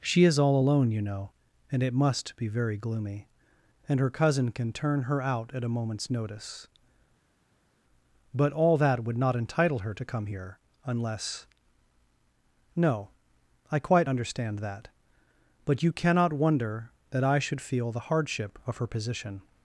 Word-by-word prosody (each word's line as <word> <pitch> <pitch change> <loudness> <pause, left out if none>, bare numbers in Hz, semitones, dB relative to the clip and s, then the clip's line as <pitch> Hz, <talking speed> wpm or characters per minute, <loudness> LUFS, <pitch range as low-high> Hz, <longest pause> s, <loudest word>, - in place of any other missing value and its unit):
"She 175 - +6
is 165 -4 +7
all 140 -1 +6
alone, 135 -3 +5
you 110 -1 -2
know; 100 -1 -6 0.4
and 130 -1 0
it 130 - 0
must 135 -1 +1
be 115 - -4
very 110 -1 -2
gloomy; 105 -2 -6 0.6
and 140 -2 +1
her 135 -1 +3
cousin 140 -3 +2
can 120 -2 -4
turn 145 +1 -1
her 140 +2 0
out 130 -4 -3
at 130 -1 -5
a 120 0 -2
moment's 110 -1 -4
notice." 110 -4 -7 1.6
"But 145 +2 +2
all 160 +1 +5
that 135 -5 +3
would 120 +1 -4
not 130 0 +2
entitle 130 +4 +1
her 110 +2 -6
to 130 - -8
come 110 -4 -6
here, 100 -1 -10 0.3
unless" 115 -5 -4 1.3
"No; 145 -12 +2 0.6
I 155 - +3
quite 170 -1 +4
understand 120 -4 -3
that. 100 -2 -9 0.8
But 145 +2 +1
you 170 - +5
cannot 175 0 +4
wonder 120 -7 +1 0.2
that 130 -1 0
I 140 +2 +5
should 140 0 -2
feel 120 -3 -2
the 120 +7 -8
hardship 140 -10 -1
of 125 - -5
her 120 -2 -3
position." 105 -3 -6
125 Hz, 160 wpm, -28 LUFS, 110-145 Hz, 1.6 s, is